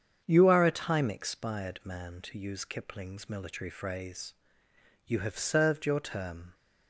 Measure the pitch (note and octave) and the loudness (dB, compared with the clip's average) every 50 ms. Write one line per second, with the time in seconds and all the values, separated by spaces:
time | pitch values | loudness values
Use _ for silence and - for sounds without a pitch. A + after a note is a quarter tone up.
0 | _ _ _ _ _ - E3 E3+ F#3 F#3 F3+ F3+ F3 E3 - - - - E3 D#3 | _ _ _ _ _ 6 8 8 10 10 8 8 6 4 2 0 -2 0 2 2
1 | C#3+ A2 F#2+ - - - - _ - A2+ A2 G#2 F#2+ F#2 F#2 - _ F#2+ F2+ F2+ | 2 0 -2 -4 -8 -10 -8 _ -6 -4 -4 -4 -4 -6 -8 -10 _ -10 -8 -8
2 | F2 F2 F2 F2+ - - - G#2 G2 G2+ G2 G2 - _ - B2 - - - G#2+ | -8 -10 -12 -12 -14 -12 -10 -8 -8 -8 -8 -8 -10 _ -10 -10 -10 -10 -12 -10
3 | F#2+ F#2 G2 G2 - - G#2+ G2 F#2 F#2+ - - F#2+ F2 - - - F#2+ F#2 F#2 | -10 -10 -10 -12 -10 -8 -8 -8 -8 -10 -10 -10 -10 -10 -10 -8 -6 -6 -6 -6
4 | F#2 F#2 F2+ - - - _ _ _ _ _ _ _ _ _ _ _ _ _ _ | -8 -10 -12 -12 -14 -14 _ _ _ _ _ _ _ _ _ _ _ _ _ _
5 | _ - A#2 G2+ F#2 A2 - - - - - D#3 D#3 D#3 D3+ D3+ - D3 C#3+ C#3+ | _ -2 -2 0 0 -4 -4 -4 -4 2 4 4 4 4 2 0 -2 -2 -2 -2
6 | - - - G2+ F#2 F2+ E2+ E2+ F2 F2+ - _ _ _ _ _ _ | -2 -6 -6 -6 -6 -6 -8 -10 -14 -16 -20 _ _ _ _ _ _